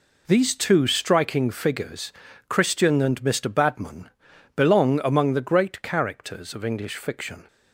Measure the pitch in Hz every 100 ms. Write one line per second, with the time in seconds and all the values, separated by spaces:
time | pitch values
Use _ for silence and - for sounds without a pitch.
0 | _ _ - 214 254 - - 185 127 -
1 | - 170 151 143 127 - 156 123 95 -
2 | - - - - _ - 180 - 170 147
3 | 135 127 127 - 113 104 147 - 85 -
4 | 92 _ _ - _ - 143 202 131 143
5 | 139 143 143 135 123 175 190 - - 170
6 | 113 - - - 85 110 110 113 101 -
7 | - - - - - _ _